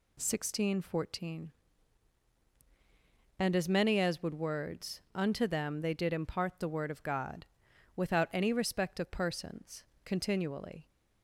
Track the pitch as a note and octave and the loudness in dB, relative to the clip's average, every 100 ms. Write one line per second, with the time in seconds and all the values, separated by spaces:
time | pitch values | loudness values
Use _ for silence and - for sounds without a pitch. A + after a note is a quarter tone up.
0 | _ - - G#3+ - - G3+ G3 - E3+ | _ -6 -4 -2 -2 0 2 0 0 -4
1 | - - E3+ D#3+ D#3+ _ _ _ _ _ | -4 -6 -8 -8 -12 _ _ _ _ _
2 | _ _ _ _ _ _ _ _ _ _ | _ _ _ _ _ _ _ _ _ _
3 | _ _ _ - F#3+ F3+ E3 F#3+ A3 G#3 | _ _ _ 0 4 4 4 4 6 6
4 | F3+ D#3+ E3+ D3+ D#3+ D3+ D3 - - - | 4 2 -4 -2 -2 -2 -4 -8 -10 -12
5 | _ F3+ G3+ G#3 A3+ D#3+ D3 D3+ D#3+ D#3 | _ 0 0 2 2 2 0 -2 -2 0
6 | E3+ D#3+ D#3 - F3+ - E3+ D#3 D3+ D3 | 0 0 -2 -2 -2 -2 -4 -2 -4 -4
7 | - C#3 C3 F3 - _ _ _ - - | -4 -2 -4 -10 -16 _ _ _ -12 -2
8 | F3+ E3+ D#3+ F#3 G3+ A#3 A3+ - F#3 - | 2 4 4 2 2 2 0 0 -2 -2
9 | E3+ - F3 - - - - - _ _ | -6 0 -2 -2 -10 -14 -14 -20 _ _
10 | - F#3 - F#3+ E3 C#3 - E3 - _ | -2 -2 2 0 0 -4 -10 -14 -18 _
11 | _ _ | _ _